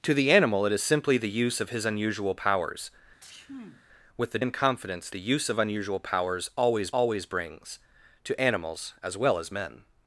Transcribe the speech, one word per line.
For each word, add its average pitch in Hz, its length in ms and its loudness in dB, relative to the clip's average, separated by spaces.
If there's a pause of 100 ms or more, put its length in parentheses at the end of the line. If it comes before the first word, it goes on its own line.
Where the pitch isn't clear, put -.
To 151 120 2
the 139 160 4
animal 117 340 6
it 101 60 2
is 101 100 2
simply 143 380 2
the 110 100 -2
use 117 320 0
of 101 80 -4
his 110 160 -4
unusual 104 480 0
powers, - 560 0 (1300)
with 120 160 -4
the 113 100 -2
and 123 120 0
confidence 104 600 -2
the 98 80 -8
use 127 280 0
of 110 120 0
unusual 104 400 0
powers 90 580 -2
always 117 360 2
always 117 320 2
brings, 82 560 -8 (460)
to - 120 -2
animals 87 640 0
as 92 140 -6
well 110 220 4
as 82 120 -6
men. 92 340 -8 (240)